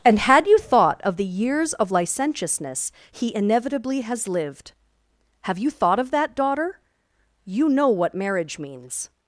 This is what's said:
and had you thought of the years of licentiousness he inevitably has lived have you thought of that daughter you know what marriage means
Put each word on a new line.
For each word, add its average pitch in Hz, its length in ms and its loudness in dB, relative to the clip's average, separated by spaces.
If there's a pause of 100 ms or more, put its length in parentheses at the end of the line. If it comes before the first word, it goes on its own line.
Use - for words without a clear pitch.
and 214 160 6
had 285 280 4
you 415 100 8
thought 196 460 4
of 185 140 -2
the 202 80 -2
years 247 480 -2
of 190 200 -2
licentiousness 175 1000 -2 (180)
he 233 240 -6
inevitably 247 680 0
has 226 260 -6
lived 156 440 -6 (720)
have 185 160 -4
you 269 120 0
thought 190 280 2
of 254 120 -4
that 302 240 -2
daughter 277 440 -2 (640)
you 240 240 0
know 269 200 2
what 175 260 0
marriage 185 440 -4
means 131 500 -12 (180)